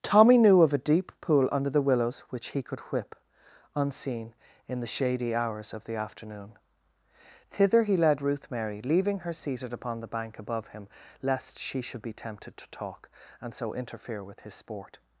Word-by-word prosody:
Tommy 220 +5 +9
knew 200 -7 +9
of 150 -2 +5
a 145 - +2
deep 155 +7 +1
pool 140 -5 +4
under 140 0 0
the 145 +2 +3
willows 125 -2 +1
which 120 -2 -5
he 140 - -3
could - - -8
whip, - - -4 0.6
unseen, 130 -5 -1 0.3
in 125 - -4
the 120 - -5
shady 125 -1 0
hours 115 -2 -2
of 110 - -10
the 115 - -6
afternoon. 110 -1 -9 1.0
Thither 200 +4 +5
he 205 -3 +2
led 155 -4 +4
Ruth 140 0 -2
Mary, 110 -4 -5
leaving 190 - +1
her 170 -1 -5
seated 130 -6 -3
upon 120 -1 -6
the 115 - -11
bank 115 -1 -6
above 110 +1 -6
him 105 -1 -14 0.3
lest 130 0 -2
she 130 - 0
should 125 -1 -3
be 115 0 -8
tempted 110 -2 -10
to - - -10
talk, - - -10 0.3
and - - -9
so - - -4
interfere 115 -3 -8
with 100 +1 -16
his - - -7
sport. - - -8
125 Hz, 185 wpm, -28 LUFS, 115-145 Hz, 1.0 s, Tommy